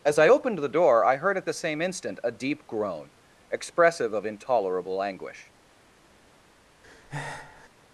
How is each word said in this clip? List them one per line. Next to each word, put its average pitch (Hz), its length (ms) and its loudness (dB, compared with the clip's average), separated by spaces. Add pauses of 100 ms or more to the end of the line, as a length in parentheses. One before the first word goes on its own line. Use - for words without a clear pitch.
As 147 140 2
I 156 120 8
opened 233 320 4
the 143 100 -4
door, 127 360 4
I 127 120 4
heard 190 220 -2
at 175 100 -6
the 156 80 -6
same 156 260 -6
instant 165 420 -6
a 120 80 -2
deep 127 360 -8
groan, 92 480 -6 (360)
expressive 143 640 0
of 101 140 -4
intolerable 95 760 -2
anguish. 90 520 -10 (2500)